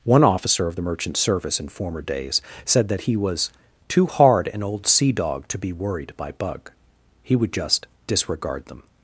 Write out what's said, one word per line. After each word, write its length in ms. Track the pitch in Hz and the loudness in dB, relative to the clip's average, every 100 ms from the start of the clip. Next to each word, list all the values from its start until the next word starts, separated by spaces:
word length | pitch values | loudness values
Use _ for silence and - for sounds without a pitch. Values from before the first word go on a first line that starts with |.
One 200 | - 131 | 6 6
officer 440 | 135 92 - - 85 | 6 4 -2 0 -2
of 80 | |
the 80 | 85 | -2
merchant 340 | 87 82 - - | -4 -4 -4 -2
service 440 | - 95 76 - | 0 0 -2 -6
in 80 | 76 | -8
former 340 | - 92 80 | -8 -6 -6
days 400 | 76 69 67 - - - | -6 -6 -4 -6 -6 -14
said 240 | - 131 104 | 0 2 2
that 140 | 98 | -2
he 140 | - 110 | -2 0
was 340 | 98 85 - _ _ _ _ | -2 -2 -6 _ _ _ _
too 180 | - 185 | 2 2
hard 420 | - 139 107 - | 6 6 6 0
an 140 | 107 | -6
old 240 | 101 104 - | -6 -4 0
sea 260 | - 139 | 2 2
dog 360 | 104 82 67 - | 0 -2 -4 -8
to 100 | 95 | -6
be 140 | 95 | -6
worried 420 | 87 101 87 67 - | -4 -4 -4 -8 -10
by 160 | 71 | -10
bug 380 | - 92 - - _ _ _ _ _ - | -6 -6 -8 -14 _ _ _ _ _ 0
he 60 | 127 | 0
would 160 | 107 | 2
just 340 | - 78 - - _ - | -2 -2 -4 -4 _ -4
disregard 580 | 101 - 80 78 69 - | -4 -2 -6 -6 -8 -10
them. 160 | 64 _ _ | -20 _ _